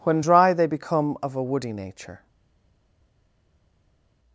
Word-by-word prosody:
When 160 -2 0
dry 175 +3 +5
they 170 -1 +1
become 155 -1 -4
of 140 -1 -8
a 130 - -4
woody 130 -3 -6
nature." 95 -2 -16
150 Hz, 110 wpm, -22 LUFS, 130-165 Hz, -, dry